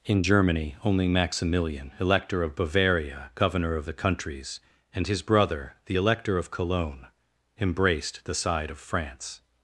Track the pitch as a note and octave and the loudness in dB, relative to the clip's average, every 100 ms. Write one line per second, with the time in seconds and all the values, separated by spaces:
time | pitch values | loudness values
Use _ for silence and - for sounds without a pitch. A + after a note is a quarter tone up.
0 | - G2+ F2 G2+ F#2 E2 D2+ - G#2 F#2+ | 2 2 4 4 4 2 -2 -2 0 2
1 | F2+ F2+ E2+ - F2 F2+ E2 C#2+ C#2 - | 4 2 2 -2 0 0 -2 -6 -12 -4
2 | F#2 G2 - F#2 E2 - E2+ F#2 F#2+ F2 | 2 2 2 -2 -2 -2 0 4 4 2
3 | D2 C#2 - - F#2+ F2+ E2 D#2+ D2+ - | -2 -12 -16 0 0 2 -2 -2 -6 -2
4 | G2 F2 D#2+ C2+ C2+ - _ _ _ F#2+ | 0 0 -6 -10 -12 -14 _ _ _ -6
5 | F2 F#2+ - G#2+ F#2+ D2+ C#2 - - F#2 | -2 -4 2 4 4 0 -8 -16 -4 0
6 | G2+ A2+ - F#2 E2 - F2 F2+ D#2+ C2+ | 2 0 0 -2 -2 -4 -2 0 -2 -8
7 | C2+ _ _ _ _ - F#2+ E2+ F#2+ D#2 | -20 _ _ _ _ -4 -2 2 2 2
8 | - - - F2 F2+ D#2+ D2 C#2+ - F2+ | -4 -12 -8 -4 -2 -2 -4 -12 -4 -4
9 | D2 C#2 - - _ _ | -4 -10 -14 -14 _ _